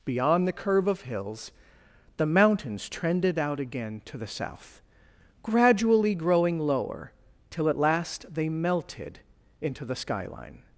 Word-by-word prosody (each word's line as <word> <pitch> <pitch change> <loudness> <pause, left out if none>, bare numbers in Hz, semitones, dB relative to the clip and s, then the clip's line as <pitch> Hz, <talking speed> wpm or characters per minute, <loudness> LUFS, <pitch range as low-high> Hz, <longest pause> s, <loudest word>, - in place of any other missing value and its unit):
Beyond 150 +8 +2
the 185 - -1
curve 195 +1 +1
of 200 -2 0
hills 110 -3 -8 0.7
the 155 - +2
mountains 175 - +3
trended 180 0 0
out 145 -1 -2
again 115 -5 -7
to 140 - -12
the 115 -3 -9
south, - - -10 0.6
gradually 225 -2 +5
growing 170 -1 +2
lower 145 -4 -3 0.4
till 155 -1 -1
at 150 - +2
last 160 +3 0
they 160 -1 -3
melted 170 +1 -4 0.4
into - - -5
the - - -5
skyline. - - -8
160 Hz, 135 wpm, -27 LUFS, 140-185 Hz, 0.7 s, gradually